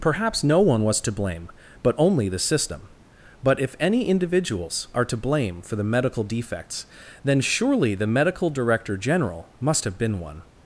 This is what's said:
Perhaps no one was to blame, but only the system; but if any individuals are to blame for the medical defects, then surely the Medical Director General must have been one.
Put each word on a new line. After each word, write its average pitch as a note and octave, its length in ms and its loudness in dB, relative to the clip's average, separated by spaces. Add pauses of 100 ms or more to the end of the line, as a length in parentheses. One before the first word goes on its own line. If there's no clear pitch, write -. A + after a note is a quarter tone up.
Perhaps F3+ 420 0
no D3+ 160 6
one C#3 240 4
was G#2+ 180 2
to A#2+ 100 -2
blame, F#2 400 -6 (320)
but B2 140 4
only D#3 300 4
the F2+ 120 -2
system; - 500 -2 (540)
but C3 160 4
if C3 200 -4
any G#3+ 280 2
individuals F3 840 0
are A#2+ 120 0
to - 100 -4
blame A2+ 460 -2
for G2 140 -8
the G#2 80 -2
medical A#2 400 0
defects, G#2 640 -8 (360)
then C#3 160 4
surely G3 560 2
the G#2 120 -2
Medical D#3 420 0
Director A#2 480 0
General G#2 600 -2
must D3 240 0
have F#2+ 140 -6
been A2 220 -2
one. D#2 240 -12 (220)